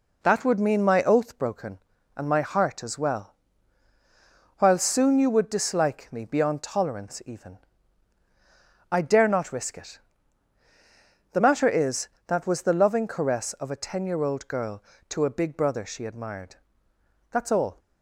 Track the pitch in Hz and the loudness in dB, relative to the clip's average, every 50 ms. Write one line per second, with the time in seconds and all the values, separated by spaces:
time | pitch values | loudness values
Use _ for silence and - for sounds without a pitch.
0 | _ _ _ _ _ 175 214 226 - 254 240 202 208 208 214 208 202 196 190 185 | _ _ _ _ _ 2 2 2 2 0 2 2 2 2 2 2 4 4 4 4
1 | - - 208 240 226 - - _ 135 117 107 - - 107 95 - _ _ _ _ | 4 4 4 4 2 -2 -6 _ -4 -4 -4 -8 -12 -12 -12 -14 _ _ _ _
2 | _ _ _ - 143 147 151 151 147 - - 196 190 143 - - - 117 - - | _ _ _ -8 -2 0 0 0 0 -2 0 0 0 0 -2 -10 -12 -12 -8 -4
3 | 151 147 127 107 98 - _ _ _ _ _ _ _ _ _ _ _ _ _ _ | -2 -2 -2 -4 -6 -12 _ _ _ _ _ _ _ _ _ _ _ _ _ _
4 | _ _ _ _ _ _ _ _ _ _ _ _ 202 190 185 175 - - - 254 | _ _ _ _ _ _ _ _ _ _ _ _ 4 4 4 4 0 0 2 2
5 | 262 277 269 269 269 262 220 220 196 220 214 202 - - - 175 160 147 135 - | 4 4 4 4 4 4 4 2 0 0 -4 -4 -4 -2 0 0 0 0 0 -6
6 | - - - 117 113 - - 147 151 151 151 143 - - - 202 190 151 117 104 | -18 -12 -10 -10 -8 -4 0 0 0 0 -2 -4 -8 -4 -2 -2 -2 0 -4 -8
7 | 101 98 - - - - 117 104 - 92 92 - _ _ _ _ _ _ _ _ | -12 -12 -16 -16 -14 -14 -16 -14 -16 -20 -20 -20 _ _ _ _ _ _ _ _
8 | _ _ _ _ _ _ _ _ _ _ _ _ _ _ _ _ _ _ 180 180 | _ _ _ _ _ _ _ _ _ _ _ _ _ _ _ _ _ _ -2 -2
9 | 165 135 208 220 226 214 202 185 165 - - 123 - - - - - - - - | 2 4 6 6 6 6 2 0 -2 -4 -8 -8 -8 -8 -12 -14 -18 -18 -20 -20
10 | _ _ _ _ _ _ _ _ _ _ _ _ _ _ _ _ _ _ _ _ | _ _ _ _ _ _ _ _ _ _ _ _ _ _ _ _ _ _ _ _
11 | _ _ _ _ _ _ - 277 226 262 285 - 277 233 - 160 147 131 123 - | _ _ _ _ _ _ 0 4 4 4 4 4 2 2 2 2 0 0 -2 -6
12 | - _ _ _ _ - 175 175 - 185 180 - - 185 170 170 196 208 214 226 | -8 _ _ _ _ -4 -4 -2 0 -2 -4 -2 0 -2 2 4 2 2 2 -2
13 | 226 208 - - 151 135 123 117 - - - _ 143 135 139 - - - - 185 | -4 -4 -6 -4 -2 -2 -2 -2 -4 -10 -10 _ -10 -10 -8 -10 -10 -8 -6 -6
14 | 190 185 180 160 151 143 139 131 - _ - 127 117 110 104 101 _ _ _ _ | -4 -4 -2 -2 -2 -2 -2 -4 -8 _ -6 -6 -6 -6 -8 -12 _ _ _ _
15 | _ _ - 160 151 139 123 - 170 160 143 - 151 143 127 120 101 - - - | _ _ -2 -2 -2 -2 0 -2 -4 -4 -2 -2 -2 -2 -2 -4 -8 -10 -12 -10
16 | 120 110 107 117 113 110 104 95 92 92 - _ _ _ _ _ _ _ _ _ | -10 -12 -10 -10 -10 -10 -10 -12 -14 -16 -20 _ _ _ _ _ _ _ _ _
17 | _ _ _ _ _ _ - 240 233 - 226 190 135 98 87 _ _ _ _ _ | _ _ _ _ _ _ -6 -6 -2 0 0 0 0 -2 -6 _ _ _ _ _